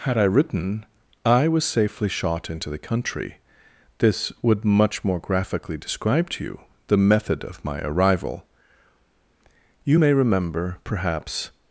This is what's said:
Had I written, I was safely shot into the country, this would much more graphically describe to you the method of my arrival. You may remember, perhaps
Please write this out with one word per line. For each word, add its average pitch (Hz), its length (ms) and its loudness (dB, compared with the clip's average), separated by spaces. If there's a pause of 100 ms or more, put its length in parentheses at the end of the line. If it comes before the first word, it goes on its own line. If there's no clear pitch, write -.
Had 127 160 -2
I 110 60 4
written, 101 640 0 (360)
I 123 240 4
was 160 160 0
safely 107 460 0
shot 82 400 -4
into 80 220 -6
the 76 80 -6
country, - 580 -6 (640)
this - 420 2
would 107 240 2
much 107 380 2
more 92 160 0
graphically 90 580 -4
describe 127 540 -2
to - 140 -8
you 50 160 -10 (280)
the 104 80 4
method 98 480 2
of - 220 -12
my 73 160 -8
arrival. 80 640 0 (1400)
You 151 160 4
may 151 160 4
remember, 90 680 0
perhaps 90 680 -6 (220)